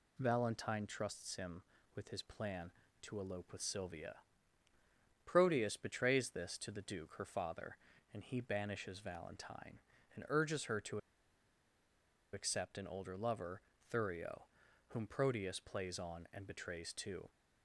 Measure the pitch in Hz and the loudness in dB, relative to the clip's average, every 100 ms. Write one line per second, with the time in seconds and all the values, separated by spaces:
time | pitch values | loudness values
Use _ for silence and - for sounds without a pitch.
0 | _ - 127 120 120 113 - 107 104 - | _ 2 6 6 6 2 2 0 0 0
1 | 104 - - - 90 82 - - _ - | -2 -2 -6 -4 -4 -6 -12 -20 _ -8
2 | - 98 - - 107 90 87 - - _ | -6 -6 -8 -2 0 0 -6 -12 -20 _
3 | - 107 95 90 - 95 - 101 92 80 | -6 -2 -2 -4 -6 -4 -2 0 -2 -4
4 | 80 - - _ _ _ _ - _ _ | -6 -8 -16 _ _ _ _ -20 _ _
5 | _ _ - 175 185 147 104 - - - | _ _ 6 8 8 6 4 0 -4 2
6 | 127 135 117 - 87 - - 104 - 95 | 6 6 4 -4 -6 -6 -6 -6 -4 -6
7 | 78 - 98 98 85 80 - - - - | -6 -8 -4 0 0 -2 -8 -10 -18 -20
8 | _ 104 - 123 120 104 104 98 - 92 | _ -10 -4 -4 0 0 2 -2 -4 -6
9 | 98 87 95 98 - - - - _ - | -6 -6 -8 -10 -10 -10 -12 -16 _ -20
10 | - - - 147 156 151 - 110 - 107 | -14 -10 2 4 4 0 2 0 0 -4
11 | _ _ _ _ _ _ _ _ _ _ | _ _ _ _ _ _ _ _ _ _
12 | _ _ _ 98 - 104 90 - 92 95 | _ _ _ -4 0 0 0 -4 -4 -4
13 | 92 92 117 110 87 95 _ _ - 120 | -4 0 0 2 -2 -6 _ _ 0 2
14 | 104 85 50 - - - - - _ 120 | 2 0 -4 -6 -12 -20 -20 -20 _ -4
15 | 107 - 135 117 92 - - 104 92 90 | -2 4 4 4 0 -4 -4 -2 -2 -2
16 | 87 85 85 95 98 101 - 85 85 - | -4 -6 -8 -10 -8 -6 -4 -4 -4 -6
17 | - 87 - _ _ _ | -4 -6 -8 _ _ _